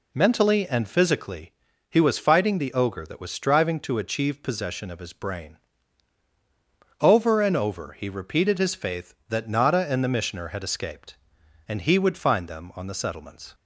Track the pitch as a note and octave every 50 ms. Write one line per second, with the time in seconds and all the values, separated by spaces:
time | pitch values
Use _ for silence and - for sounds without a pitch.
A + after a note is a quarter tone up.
0 | _ _ _ B2+ D#3+ A3+ A#3+ - G#3+ G#3 G#3 G#3 G3 - C3+ A#2+ A2 - - F3
1 | F#3 E3 D#3+ - - - F2+ D#2 D#2 - _ _ _ _ _ _ _ _ - D#3+
2 | D#3+ C#3+ A#2 - - D#3 D#3 F3 F#3 G#3 G3+ F3+ D3 C3 - B2+ B2+ A#2 - E2+
3 | D#2 - - - F2+ F2 - - - C3+ C#3+ D#3 D#3+ D#3+ E3 D3+ - - B2+ A2
4 | G2 - - - C#3 C#3+ C#3 _ - - A#2 G2+ G#2 F2+ - - G#2+ F#2 F2 F2
5 | F#2 E2 - _ - G2 F#2 F2 D#2+ D2+ D#2 _ _ _ _ _ _ _ _ _
6 | _ _ _ _ _ _ _ _ _ _ _ _ _ _ _ _ _ _ _ _
7 | - E3 G#3 A#3 A3+ A#3 A3 G#3+ G#3 G3+ F3+ C3+ G#2 G#2+ F#2+ F2+ D#2 C#2+ - -
8 | G2+ G2+ F#2+ G2 F2+ - - D#3 F#3 G#3 G3+ E3+ F#3+ F3+ - - - G2 F2+ F2
9 | - - _ _ _ _ A2+ A2+ A2 A2+ G#2+ A2+ B2 C#3+ E3 F#3 F#3 D3 C3+ C3
10 | C3 B2+ B2+ A2+ - - - F2+ E2+ E2 - G2+ F#2+ - - - - E2 D2 -
11 | _ - - _ _ _ _ _ _ _ _ _ _ - G#2+ A2 E2+ D3+ F3+ F#3+
12 | F#3+ F#3+ - - - C#3+ A#2 F#2+ F2 E2 D#2+ D#2+ E2+ F#2 - F#2 F#2 F#2+ F#2 -
13 | - E2+ E2 E2 D2+ D2 D2+ - - - - _ _